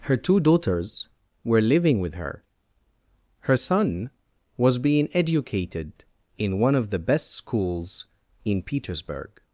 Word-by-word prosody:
Her 135 -2 +2
two 185 +10 +3
daughters 110 - +1 0.4
were 115 -1 +4
living 145 +2 +4
with 90 -3 -5
her; 90 - -9 1.0
her 135 - +3
son 130 - +1 0.4
was 125 +1 +4
being 145 +3 +2
educated 110 - -2 0.3
in 100 -1 -2
one 130 +4 +4
of 120 -6 0
the 95 -2 -2
best 80 - +1
schools 90 -4 -3 0.4
in 100 -3 0
Petersburg. 90 - -7
115 Hz, 125 wpm, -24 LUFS, 95-145 Hz, 1.0 s, were